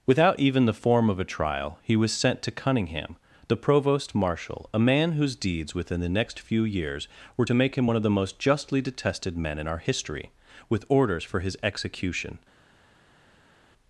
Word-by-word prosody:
Without 160 +8 +6
even 135 -2 +5
the 110 -2 0
form 120 -2 +5
of 95 - -5
a 95 - -2
trial 75 +1 -4
he 115 - +1
was 110 0 +3
sent 120 +3 +1
to - - -4
Cunningham, 95 - -2 0.3
the - - +3
provost 140 -1 +2
marshal, 90 -5 -2
a 110 - +1
man 135 +8 +5
whose 145 -4 0
deeds 85 -8 -4
within 85 0 -4
the 85 0 -3
next 110 +6 -1
few 110 0 0
years 80 -10 -4 0.3
were 120 - +3
to 120 0 +1
make 130 +2 +3
him 125 -4 +2
one 115 -1 +2
of 110 - +1
the 110 - +2
most 95 -1 0
justly 140 +2 +1
detested 95 -9 -4
men 75 -3 -4
in 75 +1 -6
our 80 +1 -3
history, 80 - -4 0.3
with 110 -2 -1
orders 135 -2 +3
for 100 -5 -4
his 95 0 -5
execution. 90 -3 -4
110 Hz, 185 wpm, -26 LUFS, 90-130 Hz, 0.3 s, Without